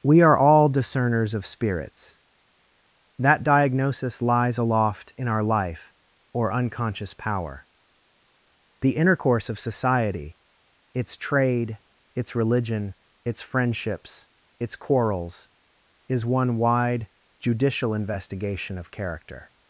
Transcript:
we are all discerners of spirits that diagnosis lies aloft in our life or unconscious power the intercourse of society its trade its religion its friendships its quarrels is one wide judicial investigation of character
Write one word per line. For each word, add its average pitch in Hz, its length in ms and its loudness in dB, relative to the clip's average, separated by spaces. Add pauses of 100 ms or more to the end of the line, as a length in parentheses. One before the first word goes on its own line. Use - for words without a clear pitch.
we 160 200 8
are 156 120 8
all 151 320 6
discerners 120 680 0
of 101 100 -4
spirits - 720 -4 (1000)
that 135 240 4
diagnosis 135 760 2
lies 120 380 2
aloft 110 580 0
in 127 120 -6
our 110 160 0
life 101 500 -2 (400)
or 117 180 0
unconscious 113 640 -4
power 87 540 -6 (1120)
the 135 160 0
intercourse 143 520 0
of 107 120 -8
society 107 760 -2 (580)
its 123 200 -4
trade 123 600 0 (380)
its - 180 -6
religion 113 600 0 (300)
its 117 180 -4
friendships - 840 -4 (340)
its 120 160 -6
quarrels 104 760 -2 (580)
is 123 180 -2
one 123 320 0
wide 120 520 0 (300)
judicial 120 540 0
investigation 98 840 -6
of 85 120 -12
character 82 640 -10 (160)